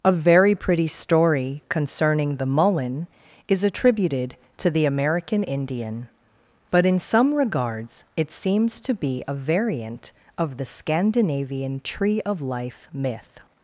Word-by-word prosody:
A 190 - +7
very 180 +4 +6
pretty 175 -4 +1
story 150 -4 +1
concerning 150 -1 0
the 135 - -3
Mullen 155 0 +1 0.4
is 195 +1 +2
attributed 180 - +1 0.2
to 180 - +1
the 160 -1 +2
American 160 +9 0
Indian, 125 - -6 0.6
but 180 0 +5
in 185 0 +4
some 235 +10 +3
regards 120 - -2
it 155 -2 -2
seems 215 +6 0
to 260 - -2
be 135 - -4
a 140 - -3
variant 140 - -3 0.2
of 160 -6 -2
the 135 - -5
Scandinavian 140 - -1
Tree 210 +7 -1
of 205 -4 -3
Life 125 -2 -7
myth. 135 -4 -6
155 Hz, 130 wpm, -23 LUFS, 135-190 Hz, 0.6 s, A